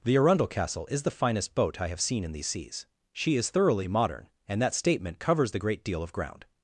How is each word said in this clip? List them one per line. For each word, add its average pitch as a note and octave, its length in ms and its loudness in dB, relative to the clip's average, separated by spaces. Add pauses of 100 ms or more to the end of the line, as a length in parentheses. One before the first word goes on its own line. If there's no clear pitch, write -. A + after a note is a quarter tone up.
The A#2+ 120 2
Arundel D3+ 320 6
Castle E2+ 400 -4
is C#3+ 160 -4
the - 80 0
finest A2+ 420 0
boat - 260 2
I F#2 80 -2
have E2+ 140 -6
seen A#2 220 0
in E2 80 -4
these D2+ 160 -8
seas. - 400 -8 (260)
She - 220 0
is A#2 160 0
thoroughly A#2+ 400 2
modern, F#2+ 400 0 (180)
and G2+ 140 -2
that B2 120 0
statement F#2+ 460 -2
covers D3+ 320 2
the G#2 80 -6
great G2+ 300 -4
deal E2+ 180 -2
of E2 80 -8
ground. D2+ 340 -8 (200)